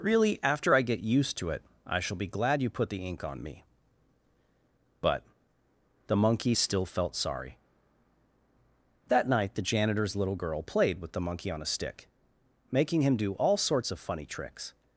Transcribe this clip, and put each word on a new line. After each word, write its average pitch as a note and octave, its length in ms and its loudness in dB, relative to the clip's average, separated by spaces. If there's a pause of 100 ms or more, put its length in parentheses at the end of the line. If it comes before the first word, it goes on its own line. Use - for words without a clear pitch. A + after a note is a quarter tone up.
Really, A3 400 4
after D3 340 4
I C3+ 80 6
get A2+ 180 0
used A#2 380 2
to F2 120 -2
it, C#2+ 120 -4 (240)
I F2+ 140 0
shall F#2 160 -4
be F#2 120 -4
glad C3 340 0
you A#2+ 80 0
put A2 200 -2
the F#2 160 -6
ink F2+ 180 -6
on C2+ 200 -8
me." D2 200 -12 (1400)
But D2 220 0 (840)
the G#2+ 80 2
Monkey A2+ 380 2
still F#2+ 340 0
felt F2 300 -4
sorry. C2 420 -6 (1500)
That B2+ 200 4
night A2 260 2
the G#2+ 80 -2
janitor's G#2+ 540 0
little G2 200 0
girl D#2 260 -4
played G2+ 380 0
with E2 120 -10
the F#2+ 80 -4
Monkey F2 300 -4
on D#2 120 -6
a D2+ 40 -8
Stick, - 420 -8 (600)
making D3 320 2
him C3+ 140 4
do G2+ 180 0
all F3+ 220 2
sorts C3+ 340 -2
of F2+ 80 -6
funny D#2+ 280 -8
tricks. - 480 -12 (240)